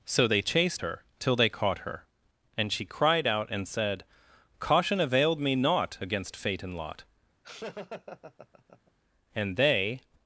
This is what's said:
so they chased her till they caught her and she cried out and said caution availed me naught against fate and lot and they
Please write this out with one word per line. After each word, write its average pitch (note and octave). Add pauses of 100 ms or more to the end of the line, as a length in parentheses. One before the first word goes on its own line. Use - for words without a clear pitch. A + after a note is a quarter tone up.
so B2+
they G#2
chased E3+
her E2+ (160)
till B2+
they A#2
caught G2
her - (520)
and G#2+
she G#2
cried D#3
out G#2+
and G2
said G2+ (560)
caution F3
availed D3
me C#3
naught C3
against G2
fate G2
and F#2
lot D#2+ (2250)
and G2
they B2 (240)